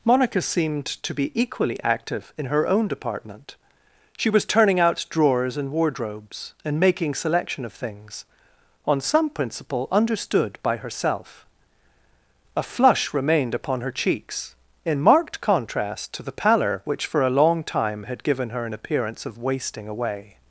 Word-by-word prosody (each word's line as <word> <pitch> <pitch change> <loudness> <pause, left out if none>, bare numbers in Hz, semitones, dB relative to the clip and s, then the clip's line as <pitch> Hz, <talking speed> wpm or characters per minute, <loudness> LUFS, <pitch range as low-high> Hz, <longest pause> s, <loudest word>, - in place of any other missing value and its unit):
Monica 240 -4 +4
seemed 155 -5 -1
to - - -4
be 140 -1 -2
equally 240 +2 0
active - - -2
in 150 -3 -5
her 150 +3 +2
own 210 +3 +3
department; - - -7 0.6
she 225 - +1
was 215 -1 +4
turning 200 -3 +5
out 170 -1 +3
drawers 130 -4 +2
and 140 -2 -3
wardrobes, 115 -10 -3
and 150 0 -1
making 175 -4 +3
selection 160 -2 -1
of 115 - -8
things, 105 -3 -9 0.6
on 145 -2 +3
some 310 - +2
principle 130 - -4
understood 220 +3 +1
by - - +1
herself. - - -4 1.1
A - - +1
flush 255 -2 +4
remained 145 -3 +2
upon 130 +1 -2
her 130 +2 -4
cheeks, 125 -1 -3 0.3
in 155 -3 0
marked 310 - +5
contrast 115 - -1
to - - -7
the - - -7
pallor - - +2
which - - -2
for - - 0
a 130 - +4
long 155 +5 +4
time 105 -6 -2
had 125 +3 -8
given 130 -5 0
her 120 0 -4
an 115 - -6
appearance 115 -1 -3
of 115 - -10
wasting 125 -4 -4
away. 105 -2 -5
145 Hz, 155 wpm, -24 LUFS, 120-175 Hz, 1.1 s, turning